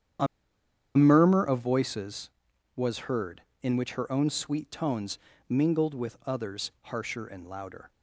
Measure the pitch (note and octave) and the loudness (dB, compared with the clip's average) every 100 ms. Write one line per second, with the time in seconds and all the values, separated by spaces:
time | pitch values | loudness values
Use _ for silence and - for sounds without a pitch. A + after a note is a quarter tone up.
0 | _ - C#3 _ _ _ _ _ _ C#3+ | _ -4 -4 _ _ _ _ _ _ 6
1 | D3 D3+ F3+ F#3+ D3+ B2+ B2 B2+ C3 A2 | 8 10 8 6 2 -2 0 0 0 -6
2 | G2 G2 - _ _ _ _ - B2 A2+ | -8 -12 -16 _ _ _ _ -4 -4 -4
3 | - B2 F#2 - _ _ B2+ B2 B2 - | -4 -4 -4 -10 _ _ -2 -2 -2 -6
4 | B2 C3+ D3 - - D3 D3+ - D#3+ A#2 | -4 0 0 -2 -6 -6 -6 -6 -4 -2
5 | G2+ - _ _ _ B2+ D#3+ D#3+ D#3 C3+ | -6 -10 _ _ _ 2 2 2 0 -2
6 | A#2+ - - B2+ G#2+ G2+ - _ - A#2 | -8 -8 -8 -6 -6 -8 -12 _ -10 -8
7 | A2 A#2+ A2 F#2+ F2 F#2+ F#2+ - - _ | -8 -10 -10 -14 -12 -12 -12 -14 -20 _